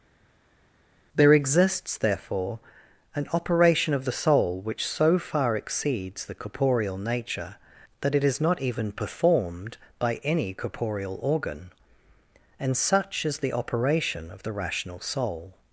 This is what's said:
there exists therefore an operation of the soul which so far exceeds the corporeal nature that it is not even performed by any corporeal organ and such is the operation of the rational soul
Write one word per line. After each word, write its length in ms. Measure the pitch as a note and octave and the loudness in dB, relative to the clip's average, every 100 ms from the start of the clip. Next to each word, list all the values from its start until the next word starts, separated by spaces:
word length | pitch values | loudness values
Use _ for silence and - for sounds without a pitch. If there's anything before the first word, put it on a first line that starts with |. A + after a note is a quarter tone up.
| _ _ _ _ _ _ _ _ _ _ _ | _ _ _ _ _ _ _ _ _ _ _
there 200 | - D3 | 6 8
exists 640 | D3+ C3+ D3+ F#3+ - - - | 8 6 4 4 0 -8 -2
therefore 640 | G#2+ G2 - G2+ F#2+ A2 - - - _ _ | 0 0 -2 -4 -2 -6 -12 -20 -20 _ _
an 120 | D3 D3 | -8 -2
operation 600 | E3+ - E3+ E3+ E3 - | -4 0 4 6 4 0
of 120 | C#3 | 0
the 100 | C3 | -2
soul 460 | - D#3+ C#3+ F2+ F#2 | -2 4 4 4 -2
which 260 | G#2 - - | -6 -6 -6
so 320 | - D#3 F3 | 2 2 2
far 380 | - D3+ B2+ A2 | -2 -2 0 -2
exceeds 680 | - - D3 A#2 F#2 - | -4 -4 -2 -2 -6 -10
the 100 | - | -12
corporeal 600 | - G#2+ - C3+ B2 G2+ F#2+ | -10 -10 -2 0 2 0 -4
nature 600 | G#2+ B2 A2+ - F2 - - - - _ | -4 -4 -4 -8 -8 -14 -20 -20 -20 _
that 160 | C#3+ | 0
it 80 | C#3 | 2
is 160 | C#3 B2+ | 2 2
not 220 | D#3 F3 | 0 0
even 320 | C3 A#2 G#2+ | -2 -2 -4
performed 840 | - G#2 - F3 D#3 F2+ F2 G#2 - - _ | -4 -8 2 4 4 0 -8 -12 -14 -20 _
by 220 | A#2+ A#2 | -2 -2
any 300 | C#3 E3+ G2 | -2 -2 -2
corporeal 680 | F#2+ A2 - A2+ G#2 F#2+ F#2+ | -4 -8 -4 -4 -2 -4 -4
organ 500 | B2+ D#3 - D2+ F2+ _ _ _ _ _ _ _ _ _ | -2 -2 -2 -8 -14 _ _ _ _ _ _ _ _ _
and 160 | C3+ B2+ | -2 0
such 480 | - G3 F#3+ - | 2 2 0 -4
is 140 | D#3 - | -4 -2
the 140 | C3 | -2
operation 800 | B2 - A#2 C3 D#3+ - E2 D#2+ | -2 -2 -2 0 0 -2 -8 -10
of 140 | G2 | -10
the 100 | A2 | -6
rational 460 | G2+ F2 - F2+ F2 | -4 -4 -6 -8 -10
soul 560 | - C3+ A#2 E2 F2+ - _ | -8 -4 -4 -4 -10 -20 _